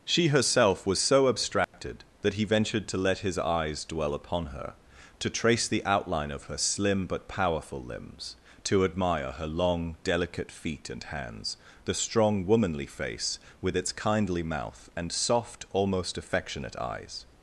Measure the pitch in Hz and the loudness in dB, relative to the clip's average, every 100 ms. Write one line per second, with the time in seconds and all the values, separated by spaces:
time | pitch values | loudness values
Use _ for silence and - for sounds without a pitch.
0 | - - 165 139 117 131 110 90 98 90 | 0 2 4 4 4 6 6 4 0 0
1 | - 135 131 113 - 101 90 - - - | 4 6 6 2 0 0 0 -4 -12 -12
2 | - _ 104 95 101 110 110 110 92 95 | -18 _ -2 0 2 2 2 -2 -2 0
3 | 95 92 101 87 - 85 80 76 - 82 | 0 0 -2 -2 0 0 0 -4 -6 -4
4 | 76 71 - 87 76 67 - - - - | -2 -4 -2 -4 -4 -8 -10 -12 -20 -20
5 | - - 110 - 113 117 - 110 - 98 | -20 -6 -6 2 4 4 2 0 2 0
6 | - 80 73 69 - 76 - - 101 98 | 0 -2 -2 -8 -10 -4 -2 0 2 2
7 | 90 85 - - 92 80 - 69 62 53 | 0 -6 -6 0 0 0 -4 -10 -8 -10
8 | - - - - - - - 98 92 87 | -12 -14 -14 -16 -20 -12 2 4 4 2
9 | 90 80 67 73 78 80 90 85 85 80 | 0 0 -2 -6 -4 0 2 2 -2 -6
10 | 95 87 87 - - - 87 73 - 60 | 0 0 0 -4 -8 -6 -6 -6 -8 -10
11 | - 76 60 53 - - - - - 95 | -8 -8 -8 -10 -10 -10 -16 -10 -4 -4
12 | - 117 107 104 90 113 98 71 69 - | 0 4 4 4 4 4 4 -2 -8 -6
13 | 67 57 - - - - 92 90 - - | -8 -4 -6 -6 -12 -4 -2 0 -2 -2
14 | 110 107 98 87 80 76 55 - - - | 0 2 2 0 -2 -4 -6 -12 -12 -8
15 | 85 - - 120 110 - - 95 98 92 | -6 -4 2 2 0 -16 -4 0 2 0
16 | 87 - - 95 - 78 62 - 60 52 | -2 -8 -4 -4 -4 -8 -8 -6 -6 -6
17 | 50 - - - | -10 -16 -16 -20